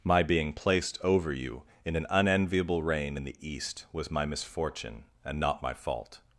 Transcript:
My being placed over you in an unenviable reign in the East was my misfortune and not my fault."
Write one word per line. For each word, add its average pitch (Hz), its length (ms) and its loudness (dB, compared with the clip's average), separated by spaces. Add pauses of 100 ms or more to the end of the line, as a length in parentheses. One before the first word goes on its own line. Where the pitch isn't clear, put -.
My 87 200 6
being 78 300 2
placed 92 500 0
over 90 280 4
you 64 320 -6 (220)
in 82 100 -2
an 80 140 -2
unenviable 95 720 4
reign 73 360 0
in 69 80 -6
the 67 160 -8
East - 520 -8
was 78 180 -4
my 76 140 0
misfortune 73 800 -6 (200)
and 71 140 -6
not 73 240 0
my 65 120 -4
fault." - 460 -8 (180)